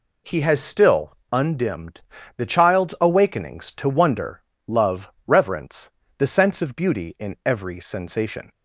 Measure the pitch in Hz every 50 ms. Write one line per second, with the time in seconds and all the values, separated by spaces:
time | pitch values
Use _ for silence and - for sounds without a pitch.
0 | _ _ _ _ _ - - 165 143 165 151 139 - - - - 208 170 101 78
1 | 78 - _ _ _ _ - 127 139 165 160 127 120 107 87 78 82 82 _ -
2 | _ _ - - - - _ - 120 - - 175 170 175 180 190 190 160 - -
3 | 170 175 170 190 202 196 - 107 82 67 64 85 - - _ - - 139 135 143
4 | 175 160 120 104 80 57 - _ _ _ _ _ _ - 110 117 107 98 92 92
5 | 98 - _ _ _ - 143 185 - 98 92 78 65 - - - - - _ _
6 | _ _ _ _ 139 135 - - 185 202 - - 180 143 120 - 175 190 139 101
7 | 85 82 - _ 107 101 92 _ _ 131 123 101 95 92 87 90 - - - 98
8 | 90 85 - 110 110 107 - 101 - - _ _